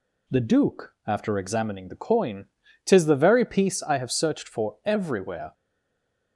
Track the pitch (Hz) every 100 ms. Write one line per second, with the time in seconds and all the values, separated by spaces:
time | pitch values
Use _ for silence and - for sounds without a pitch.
0 | _ _ _ 131 113 262 190 - - _
1 | - 104 - 101 92 113 113 95 92 -
2 | - 233 156 98 98 _ _ _ - 190
3 | 156 139 165 247 220 - 196 - - 139
4 | 127 - 160 147 - - 107 - 208 214
5 | 175 110 92 85 76 _ _ _ _ _
6 | _ _ _